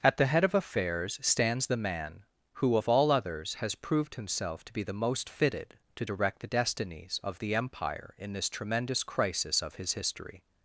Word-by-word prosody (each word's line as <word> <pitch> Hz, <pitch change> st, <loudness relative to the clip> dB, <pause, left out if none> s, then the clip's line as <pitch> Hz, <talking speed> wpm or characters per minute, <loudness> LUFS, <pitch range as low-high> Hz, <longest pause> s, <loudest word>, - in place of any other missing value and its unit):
"At 135 Hz, -, +7 dB
the 140 Hz, -, +6 dB
head 160 Hz, +6 st, +4 dB
of 190 Hz, +1 st, +4 dB
affairs 90 Hz, -, 0 dB
stands 120 Hz, -1 st, +4 dB
the 125 Hz, -, +1 dB
man 90 Hz, -2 st, -5 dB, 0.3 s
who 125 Hz, -4 st, +2 dB
of 110 Hz, +1 st, +2 dB
all 140 Hz, +5 st, +7 dB
others 85 Hz, -, 0 dB
has 110 Hz, -1 st, -3 dB
proved 150 Hz, +2 st, -1 dB
himself 90 Hz, -8 st, -4 dB
to -, -, -16 dB
be 110 Hz, -, -3 dB
the 95 Hz, -, -5 dB
most 115 Hz, +5 st, -1 dB
fitted -, -, -1 dB, 0.2 s
to 120 Hz, -, -5 dB
direct 100 Hz, -2 st, -1 dB
the -, -, -8 dB
destinies 95 Hz, -8 st, -1 dB
of 100 Hz, -2 st, -6 dB
the 110 Hz, 0 st, -1 dB
empire 125 Hz, +4 st, -4 dB
in 100 Hz, +1 st, -9 dB
this 95 Hz, -3 st, 0 dB
tremendous 120 Hz, +4 st, -1 dB
crisis -, -, +1 dB
of -, -, -9 dB
his -, -, -1 dB
history. -, -, -4 dB
110 Hz, 190 wpm, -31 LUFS, 95-130 Hz, 0.3 s, At